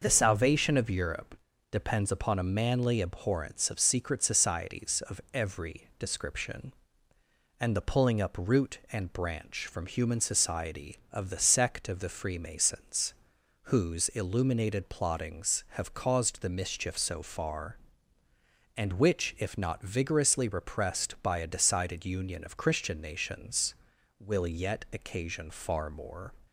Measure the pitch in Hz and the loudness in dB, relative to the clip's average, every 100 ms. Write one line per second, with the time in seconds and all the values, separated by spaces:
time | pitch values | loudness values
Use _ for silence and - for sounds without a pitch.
0 | - - 113 107 127 147 - 143 107 92 | 6 6 8 8 6 6 4 4 4 0
1 | 87 - - - _ _ _ 104 - 110 | 0 -2 -8 -20 _ _ _ -2 0 0
2 | 101 - - 98 92 101 120 123 120 120 | 2 0 0 2 2 2 2 4 4 2
3 | 90 - - 87 73 - - - - 127 | 0 -2 -2 -2 -2 -2 -2 2 2 2
4 | - 131 - - 107 85 - - - - | 0 0 2 4 4 2 -4 -8 -4 -4
5 | - - - 131 104 95 82 - - - | -4 -10 -6 -2 -2 -2 -8 -8 -18 -8
6 | - - 71 - - - 135 - _ _ | -6 -4 -6 -6 -8 -8 -12 -16 _ _
7 | _ _ _ _ _ _ 117 98 - 139 | _ _ _ _ _ _ 0 0 2 4
8 | 127 110 92 - 90 131 127 - - 110 | 4 4 0 -2 4 4 4 -6 -6 -4
9 | 90 - 87 78 - - - - 85 - | -4 -4 -4 -4 -8 -10 -8 -8 -4 0
10 | 120 117 - - - 82 82 71 71 - | 2 2 2 2 2 0 -4 -8 -12 -16
11 | _ - 95 90 - - 123 - - 92 | _ -6 -6 2 4 6 4 0 -6 -4
12 | 92 - 98 87 80 78 - - _ - | -6 -4 -4 -4 -6 0 0 0 _ -4
13 | - - _ _ _ _ - 123 85 82 | -4 -6 _ _ _ _ 0 2 2 -2
14 | - 113 90 117 131 117 110 101 92 - | -2 -2 0 2 2 2 2 -2 -6 -4
15 | 90 82 80 80 - - - - 107 - | -2 -2 -6 -6 -2 -2 -4 -6 -6 -2
16 | 127 127 117 - 92 92 92 - - - | 2 2 2 -2 -4 -4 -4 -4 -6 -4
17 | - 82 - - 78 76 80 - - _ | -4 -4 -8 -6 -4 -4 -8 -12 -20 _
18 | _ _ _ _ _ _ _ - 104 90 | _ _ _ _ _ _ _ -4 -2 4
19 | 160 - - - 101 - 87 - 95 113 | 4 4 -4 -4 -4 -2 -2 -2 -2 0
20 | 135 151 139 - 120 90 - - 95 - | 2 4 4 2 0 -2 -4 -2 -2 0
21 | - - 101 87 85 90 - 92 90 87 | -6 -2 -2 0 -2 2 2 2 -2 -4
22 | 92 92 92 85 80 - 160 160 - 80 | -4 -4 -4 -8 -10 0 2 2 -2 -6
23 | 78 76 - - - - - - - _ | -8 -8 -6 -8 -4 -2 -2 -4 -20 _
24 | _ _ 95 101 87 82 92 107 - 117 | _ _ -2 0 2 0 -2 -2 -6 -10
25 | - 95 85 - 80 - - 78 76 76 | -6 -6 -4 -8 -10 -10 -2 -2 -2 -8
26 | 76 85 113 - - | -12 -12 -14 -16 -20